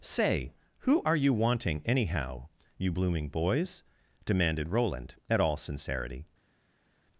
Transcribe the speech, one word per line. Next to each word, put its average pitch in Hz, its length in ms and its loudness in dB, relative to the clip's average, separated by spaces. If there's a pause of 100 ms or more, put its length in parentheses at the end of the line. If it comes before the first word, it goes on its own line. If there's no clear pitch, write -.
Say! 101 520 0 (260)
Who 285 240 2
are 165 120 2
you 139 160 4
wanting, 110 540 0
anyhow, 76 640 0 (320)
you 92 120 0
blooming 85 380 0
boys?" 92 560 -2 (420)
demanded 82 440 0
Roland, 85 480 -2 (120)
at 110 120 2
all 78 160 2
sincerity. 65 720 -6 (920)